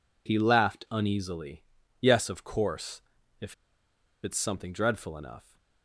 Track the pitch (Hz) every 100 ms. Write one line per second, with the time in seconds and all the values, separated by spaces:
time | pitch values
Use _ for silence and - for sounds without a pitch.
0 | _ _ - 107 110 117 104 - - 110
1 | 104 101 92 85 73 - _ _ _ _
2 | 127 117 - 90 - - 101 78 - -
3 | _ _ _ _ 104 - _ _ _ _
4 | _ _ 98 - - 95 90 90 113 107
5 | 90 76 67 58 - _ _ _